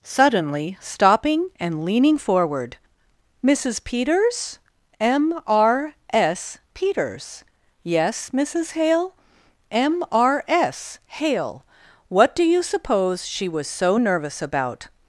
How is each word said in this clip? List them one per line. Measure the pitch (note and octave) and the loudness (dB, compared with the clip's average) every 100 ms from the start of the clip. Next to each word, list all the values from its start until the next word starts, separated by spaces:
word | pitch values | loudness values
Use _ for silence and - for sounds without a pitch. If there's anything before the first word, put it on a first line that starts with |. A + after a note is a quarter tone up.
(suddenly | - - F#3 A3 D3+ D3 D#3 F#3+ | -6 4 4 4 -2 -4 -6 -10
stopping | - - G3 A3 D4+ D#4 F#4 _ | -16 4 4 6 2 0 -2 _
and | E3+ D#3 | -6 -4
leaning | E3 A3+ C#4+ D4+ | 0 4 4 4
forward) | - F#3 E3 C#3+ A#2+ - _ _ _ _ _ _ | 2 2 2 -2 -6 -12 _ _ _ _ _ _
Missus | B3+ C#4+ B3+ G#3+ | 0 2 0 -6
Peters? | - A#3+ B3+ F4 A#4 A#4+ - - _ _ _ _ | -6 -4 0 2 0 -2 -12 -14 _ _ _ _
M | A3 C#4 D#4 E4+ | 0 2 0 -2
R | - G#3+ A3 B3+ D4+ _ - | 0 4 4 2 -4 _ -2
S | A3+ E3 F3+ - - _ | 0 2 -2 -10 -16 _
PETERS: | - F#4+ - C3+ G2 - - _ _ _ _ | -4 -4 -2 -4 -6 -16 -18 _ _ _ _
Yes, | F3 E3 E3+ - - | -2 0 0 -4 -6
Missus | B3+ C#4+ E4+ E4 | -4 -2 -4 -4
Hale? | D#4+ D#4+ E4 F#4 _ _ _ _ _ _ | -2 2 2 0 _ _ _ _ _ _
M | A3 C#4 F4 - | -2 0 -2 -2
R | A3 B3 C#4+ - | 2 2 0 0
S | E4+ B3 - - - | 0 0 -4 -16 -18
HALE: | _ - D4+ A3 B2+ B2+ _ _ - _ _ | _ -4 -2 -2 -4 -8 _ _ -20 _ _
What | F#3 A#3+ | 4 4
do | - | 4
you | E4 F4 | 2 2
suppose | E4+ G4+ - G#3 F#3 F3+ - | 0 -6 0 0 2 -2 -8
she | - F#3 | -8 -4
was | D#3+ C#3+ | -4 -6
so | - F3+ G#3+ | -2 2 2
nervous | A3+ F3+ D3 - | 2 0 -4 -8
about? | D3 C#3 B2+ A2+ - _ | -4 -2 -4 -6 -16 _